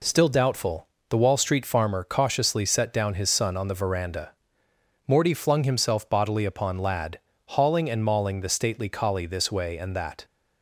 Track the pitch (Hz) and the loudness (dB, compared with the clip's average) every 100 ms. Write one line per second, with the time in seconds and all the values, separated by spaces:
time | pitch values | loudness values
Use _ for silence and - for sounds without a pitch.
0 | - - 165 131 127 - 95 80 - _ | 2 4 4 4 2 0 -4 -6 -10 _
1 | _ 117 123 139 - 143 - 120 110 95 | _ 2 4 4 2 0 2 2 2 0
2 | - - 135 - 120 110 101 - 117 117 | -2 0 0 0 -2 0 0 0 0 -2
3 | 104 95 98 - 101 92 98 95 95 92 | -2 -2 -2 0 0 -2 -4 -2 -2 -2
4 | 90 85 80 _ _ _ _ _ _ _ | -4 -8 -10 _ _ _ _ _ _ _
5 | - 143 170 160 - 147 139 123 - 107 | 2 4 4 0 0 2 2 0 0 0
6 | - 104 104 107 101 - 98 92 95 90 | 0 0 2 0 -2 -2 -4 -2 -2 -2
7 | 80 87 _ _ _ - 143 170 156 113 | -6 -10 _ _ _ 2 2 2 0 0
8 | 110 107 101 98 92 - 117 107 104 - | 2 2 0 -4 -4 -2 -2 -2 -6 -2
9 | 110 95 85 92 - 101 87 85 92 92 | -2 -2 -4 -4 -2 -2 -4 -6 -6 -4
10 | 78 - - _ _ _ | -6 -10 -20 _ _ _